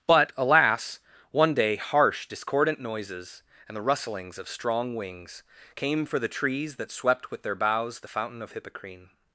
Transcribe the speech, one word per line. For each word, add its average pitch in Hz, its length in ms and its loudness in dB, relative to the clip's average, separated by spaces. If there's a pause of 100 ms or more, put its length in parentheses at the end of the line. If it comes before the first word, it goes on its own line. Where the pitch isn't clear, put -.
But, 156 280 6
alas! 131 640 4 (320)
one 151 220 4
day 107 240 2
harsh, 139 500 4
discordant 147 540 0
noises, 98 640 -8 (240)
and 110 80 -14
the 104 60 -6
rustlings 104 560 -4
of 95 100 -12
strong 120 480 -4
wings, 90 480 -10 (320)
came 151 300 -2
for 143 140 -4
the 117 100 -4
trees 139 480 -4
that 110 140 -10
swept - 400 0
with 117 120 -10
their 104 120 -4
boughs 110 440 -2
the - 80 -18
Fountain 117 360 -6
of 104 100 -12
Hippocrene. 92 580 -14 (240)